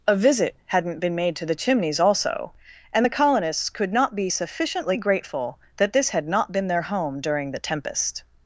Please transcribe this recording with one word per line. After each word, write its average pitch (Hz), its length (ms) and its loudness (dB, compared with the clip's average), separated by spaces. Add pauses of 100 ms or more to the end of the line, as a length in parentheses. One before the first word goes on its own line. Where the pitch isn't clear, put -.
A 208 80 6
visit 220 400 4 (100)
hadn't 170 340 0
been 175 140 0
made 170 220 -2
to 170 100 -8
the 160 80 0
Chimneys 170 460 0
also, - 540 2 (380)
and 226 140 2
the 247 60 4
colonists 233 600 2
could 196 240 -2
not 240 220 0
be 196 160 -2
sufficiently 190 720 -4
grateful 156 600 -2 (200)
that 202 160 2
this 269 160 2
had 156 180 -2
not 190 240 0
been 196 140 -2
their 175 160 0
home 160 400 -4
during 147 280 -2
the 131 80 -6
tempest. - 640 -6 (220)